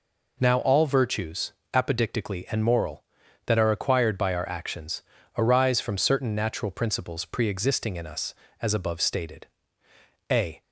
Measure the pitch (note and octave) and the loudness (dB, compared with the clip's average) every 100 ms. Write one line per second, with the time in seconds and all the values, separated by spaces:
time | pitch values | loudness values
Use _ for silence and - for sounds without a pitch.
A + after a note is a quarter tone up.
0 | _ _ _ _ B2 B2 - C#3 D#3 C3+ | _ _ _ _ 2 4 4 4 4 4
1 | B2+ - E2 E2 - _ _ B2+ - A#2+ | 2 0 -4 -6 -10 _ _ 0 0 0
2 | A2+ A2 - F#2 - A2 A2 A#2+ F2 D2 | 0 -2 -4 -6 -2 0 2 2 0 -6
3 | _ _ _ _ - A2+ A2 G#2 - B2+ | _ _ _ _ 0 4 4 2 2 2
4 | A#2 G2 F#2+ F2+ F2+ F2 - - D#2 - | 2 2 0 0 -2 -6 -8 -10 -8 -12
5 | _ _ _ - A2+ B2+ C3 B2 - G2+ | _ _ _ 0 4 4 4 0 -2 -2
6 | - C3+ B2 G#2+ A2 - G#2 - A2+ - | 2 0 0 -2 -2 -2 -6 -2 -2 -2
7 | F2+ E2 - - A2+ F#2+ A2+ - A2+ F2+ | -6 -8 -6 -2 -2 0 -2 -2 -4 -6
8 | D#2+ D#2 - - _ _ A2+ G#2 F2+ E2+ | -6 -8 -10 -12 _ _ -2 0 -2 -2
9 | - G2 E2 - - _ _ _ _ - | -2 -2 -6 -10 -18 _ _ _ _ -20
10 | _ _ _ B2 F2 E2 _ | _ _ _ 0 0 -8 _